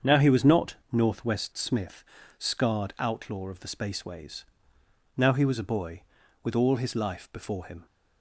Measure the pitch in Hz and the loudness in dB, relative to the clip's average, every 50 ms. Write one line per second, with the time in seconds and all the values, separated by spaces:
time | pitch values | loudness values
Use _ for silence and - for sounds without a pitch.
0 | - 135 147 143 147 147 127 123 113 139 160 170 - - - _ _ _ - 117 | 4 6 6 6 8 6 6 8 8 8 6 6 4 -2 -12 _ _ _ 2 2
1 | 113 113 98 - - 117 107 - - - _ - - - 131 110 92 - - - | 2 2 2 -2 -2 -2 -2 -2 -4 -10 _ -12 -4 -2 -2 -2 -2 -6 -12 -20
2 | _ _ - - - - _ _ - - - - 131 117 110 107 101 95 - - | _ _ -20 -20 -20 -20 _ _ -8 -6 -2 0 0 0 0 -2 -4 -6 -6 -4
3 | 131 117 113 - - - 107 95 95 95 92 90 - - - _ 110 104 95 - | -4 -4 -4 -6 -8 -10 -8 -8 -8 -8 -10 -12 -12 -14 -10 _ -6 -6 -6 -8
4 | - 95 87 85 76 69 - - - _ _ _ _ _ _ _ _ _ _ _ | -10 -10 -12 -12 -14 -16 -16 -18 -18 _ _ _ _ _ _ _ _ _ _ _
5 | _ _ _ - 127 135 127 135 143 135 131 113 98 - 120 104 90 82 85 98 | _ _ _ 2 2 2 4 4 0 0 0 -4 -4 -4 -4 -4 -4 -6 -10 -14
6 | _ _ _ _ _ _ _ _ _ 117 113 120 123 127 135 120 123 120 - 117 | _ _ _ _ _ _ _ _ _ -2 0 2 2 2 2 0 -2 -4 -4 -2
7 | 107 101 90 - - _ - 101 - - 107 92 90 - 90 82 - _ _ _ | -4 -4 -6 -8 -14 _ -16 -14 -8 -8 -8 -8 -8 -12 -16 -16 -16 _ _ _
8 | _ _ _ _ | _ _ _ _